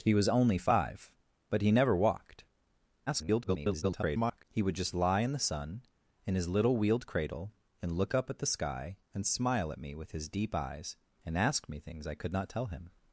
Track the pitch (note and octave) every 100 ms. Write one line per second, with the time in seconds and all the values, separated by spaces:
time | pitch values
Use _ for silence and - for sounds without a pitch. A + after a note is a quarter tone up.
0 | A2+ G#2 G2+ A#2+ B2 F2+ - A2+ B1+ -
1 | - _ _ _ _ G#2+ G#2 A2 C3+ F2+
2 | G#2+ - - - _ _ _ _ _ _
3 | - D3 D#3 A2+ - F#2 D2 D#2+ F#2+ E2+
4 | F2 D2 A#2 - - - G2 F2+ F2+ F2+
5 | F2+ F#2+ A#2+ C#3+ - D#2+ D2 G#2+ _ _
6 | _ _ - F#2 E2+ G2 A#2 B2 G#2 A#2
7 | - F2 D#2 C#2 G2+ _ _ _ F2 E2+
8 | F#2+ C3 B2 - C#3 - D2+ C2 C#2+ F#2+
9 | _ G2 G2 - B2 B2 D#2+ C2 C#2+ D2
10 | D#2 D#2+ D#2 G2 A2 E2 C#2 D2 - -
11 | _ _ - E2 A#2 D3 - D2+ D2+ D#2+
12 | D2+ D2+ F2+ F#2 G2 A2+ B2+ E2+ E2 _
13 | _